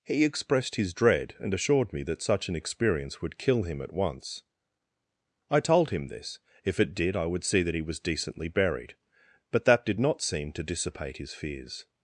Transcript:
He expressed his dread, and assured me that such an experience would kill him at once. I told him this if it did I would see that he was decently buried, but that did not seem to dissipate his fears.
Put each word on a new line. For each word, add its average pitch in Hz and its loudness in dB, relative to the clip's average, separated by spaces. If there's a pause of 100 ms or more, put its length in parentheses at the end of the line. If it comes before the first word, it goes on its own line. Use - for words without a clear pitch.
He 147 2
expressed 147 0
his 92 0
dread, 92 4
and - -2
assured 127 2
me 71 -4
that 78 -4
such - 0
an 90 -2
experience 78 -2
would 85 -6
kill 123 2
him 80 -4
at 67 -8
once. 80 -4 (1040)
I 147 4
told 165 4
him 73 -2
this - -12 (240)
if 95 -2
it 101 2
did 90 0
I 85 0
would 87 -2
see 98 2
that 82 0
he 82 0
was 80 -6
decently 82 -4
buried, 82 0 (560)
but 117 0
that 120 6
did 104 0
not 135 0
seem 76 -4
to 82 -6
dissipate 78 -6
his - -12
fears. 67 -10 (180)